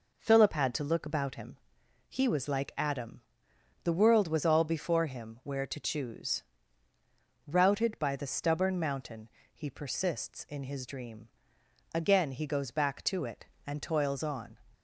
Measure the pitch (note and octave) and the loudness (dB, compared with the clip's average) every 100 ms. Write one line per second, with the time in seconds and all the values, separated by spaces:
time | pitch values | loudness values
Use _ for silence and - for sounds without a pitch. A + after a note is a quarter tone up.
0 | _ _ - A3+ G#3+ D#3 C3 - C#3+ E3 | _ _ 4 8 8 4 0 0 -2 -2
1 | D#3 D3 C#3 - G#2+ - _ _ _ _ | 0 -2 -2 -6 -12 -14 _ _ _ _
2 | _ - C4 D#3 C3 C3+ C#3 - D3 C3+ | _ 0 2 2 0 -2 -2 -2 -2 -2
3 | A#2 A#2+ _ _ _ _ _ _ - E3 | -6 -12 _ _ _ _ _ _ -2 4
4 | A3 A3+ E3+ D#3 D#3+ D#3 D#3 D#3+ - E3 | 6 6 4 2 4 4 4 0 2 0
5 | D#3+ C3 A2 A2+ C#3+ C#3 C3+ C#3+ - D3+ | 0 -4 -10 -10 -6 -4 -4 -6 -4 -4
6 | B2 A2+ - - _ _ _ _ _ _ | -4 -6 -6 -6 _ _ _ _ _ _
7 | _ _ _ _ - F3 F#3 G3+ A3+ - | _ _ _ _ -2 4 4 4 0 0
8 | C#3+ C#3 C#3 - E3 D#3+ F#3+ F#3 D#3 C#3 | -2 -2 -4 -2 0 2 2 0 -2 -4
9 | - A2 A2 _ _ _ D3 - C#3 - | -6 -14 -14 _ _ _ -8 -6 -8 -2
10 | F#3+ F#3 - - - D3 C3 C#3+ B2+ C3+ | -2 -2 -10 -14 -10 -8 -6 -6 -6 -8
11 | A#2+ A2 A2 _ _ _ _ _ _ E3 | -10 -12 -18 _ _ _ _ _ _ -2
12 | E3 G3 D3 C3+ D3+ C#3+ C3+ - C#3+ - | 2 2 2 -4 -2 -2 -2 -2 -2 -2
13 | - F#3 B2 - - _ - D3 - D#3 | -4 -2 -4 -8 -18 _ -8 -8 -2 0
14 | C#3+ C#3 D#3 C3 G#2 A2 - - | 0 0 -4 -4 -8 -16 -20 -20